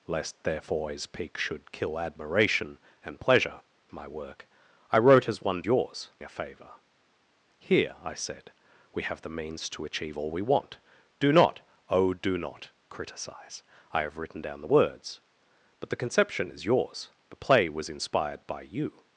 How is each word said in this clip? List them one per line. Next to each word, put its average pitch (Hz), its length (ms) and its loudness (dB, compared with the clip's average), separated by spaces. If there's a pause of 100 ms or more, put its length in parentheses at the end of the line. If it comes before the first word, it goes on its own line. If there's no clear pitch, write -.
Lest, - 360 -6
therefore, 78 460 -2
his 71 160 -8
pique - 320 -10
should - 340 -6
kill 80 280 -4
admiration 80 800 0 (240)
and 76 160 -12
pleasure - 420 4 (300)
my 76 160 -12
work, 71 400 -12 (440)
I 113 80 8
wrote 127 280 10
as 107 140 -4
one 92 240 0
yours 107 460 0 (120)
a 71 60 -14
favour. - 420 -12 (880)
"Here," 123 460 2
I 78 120 -8
said, - 360 -12 (420)
"we 87 100 -4
have - 180 -6
the 80 80 -12
means 80 420 -8
to 80 140 -8
achieve 76 320 -8
all 76 140 -4
we 85 100 -4
want. 123 380 0 (400)
Do 143 120 4
not, 147 300 0 (280)
oh, 92 240 2
do 92 240 -4
not, 78 340 -10 (180)
criticise. - 760 -16 (300)
I 78 100 2
have 76 140 -6
written 80 240 -10
down 73 200 -10
the 73 60 -12
words. 80 560 2 (600)
But - 100 -10
the - 60 -2
conception 120 540 0
is 78 140 -14
yours. - 460 0 (180)
The - 80 -16
play 110 320 4
was 76 220 -6
inspired 73 560 -4
by 71 160 -8
you. 117 400 -8 (140)